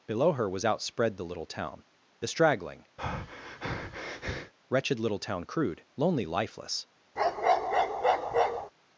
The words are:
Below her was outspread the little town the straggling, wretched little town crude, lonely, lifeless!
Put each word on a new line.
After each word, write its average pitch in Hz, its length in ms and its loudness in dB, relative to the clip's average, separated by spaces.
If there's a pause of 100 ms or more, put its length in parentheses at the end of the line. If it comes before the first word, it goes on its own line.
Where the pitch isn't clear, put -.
Below 123 260 4
her 120 160 2
was 95 160 -2
outspread 110 520 2
the 92 80 -6
little 85 200 -6
town - 380 -8 (380)
the 113 60 -4
straggling, 95 580 2 (1800)
wretched 127 300 2
little 107 200 0
town 92 260 -4
crude, 117 400 -2 (100)
lonely, 143 300 2
lifeless! - 640 -4 (2000)